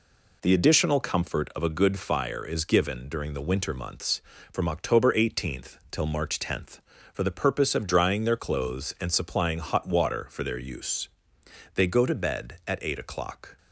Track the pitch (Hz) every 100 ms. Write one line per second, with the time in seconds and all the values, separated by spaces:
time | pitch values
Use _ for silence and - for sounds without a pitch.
0 | _ _ _ _ 92 90 113 160 82 143
1 | - 87 85 78 73 - 82 80 98 95
2 | - 73 60 57 57 80 - 104 73 62
3 | 65 76 73 71 76 95 85 64 53 50
4 | - - - - - - 85 76 - 117
5 | 127 - 117 - 80 60 - - - -
6 | 78 76 78 - - 62 - - _ -
7 | - - 95 - 139 139 135 131 95 90
8 | 90 104 110 117 - 69 64 64 67 -
9 | 87 - 90 - 85 82 80 107 90 87
10 | 78 55 - - 69 64 64 55 - -
11 | - _ _ _ - - - - 92 120
12 | 127 131 87 57 58 - - 95 78 69
13 | - - 58 - - - _